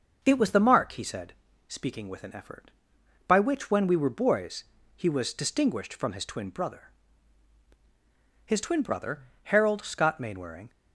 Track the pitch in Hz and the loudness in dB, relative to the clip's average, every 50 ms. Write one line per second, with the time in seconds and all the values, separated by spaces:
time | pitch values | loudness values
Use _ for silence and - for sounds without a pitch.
0 | _ _ _ _ _ 262 277 262 220 190 - 202 208 247 254 - - - - - | _ _ _ _ _ 4 4 4 2 4 4 4 6 6 6 4 4 -2 -10 -10
1 | 104 - - 95 87 - - _ _ _ _ _ _ _ - - - 131 - 117 | -10 -8 -8 -10 -12 -12 -18 _ _ _ _ _ _ _ -14 -6 -6 -6 -6 -6
2 | 104 95 92 - - 101 101 101 - - - - _ - _ _ _ _ _ _ | -10 -10 -10 -12 -12 -14 -14 -14 -14 -14 -18 -18 _ -20 _ _ _ _ _ _
3 | _ _ _ _ _ - 180 196 202 262 285 - - - 208 202 202 180 180 165 | _ _ _ _ _ 4 6 6 6 4 -2 -2 -2 0 0 2 4 2 2 2
4 | 143 135 113 - 247 262 147 101 90 85 - - - _ _ _ _ _ _ _ | 2 0 0 0 2 2 2 0 -2 -8 -12 -14 -14 _ _ _ _ _ _ _
5 | - 175 147 135 117 - - - 139 - - - 302 240 143 101 92 - - - | -2 0 0 0 -2 -4 -6 -6 -6 -4 -2 0 0 0 0 -2 -8 -10 -8 -6
6 | - 117 95 101 - - - 120 101 95 - - 180 139 101 - - - _ _ | -6 -6 -4 -6 -10 -10 -8 -8 -8 -8 -6 -6 -6 -6 -8 -14 -20 -20 _ _
7 | _ _ _ _ _ _ _ _ _ _ _ _ _ _ _ _ _ _ _ _ | _ _ _ _ _ _ _ _ _ _ _ _ _ _ _ _ _ _ _ _
8 | _ _ _ _ _ _ _ _ _ - 220 202 - - 339 320 240 - 101 90 | _ _ _ _ _ _ _ _ _ -4 -2 -2 -2 -2 -2 -2 0 -2 -4 -4
9 | - - 147 - - - _ _ _ - 202 208 214 214 208 208 - - - - | -4 -8 -8 -8 -12 -20 _ _ _ 2 4 4 4 4 0 -2 -6 -12 -2 0
10 | 160 156 - - 127 110 101 92 90 85 80 85 101 123 _ _ _ _ | 0 0 0 -2 -10 -8 -8 -10 -10 -12 -12 -14 -16 -18 _ _ _ _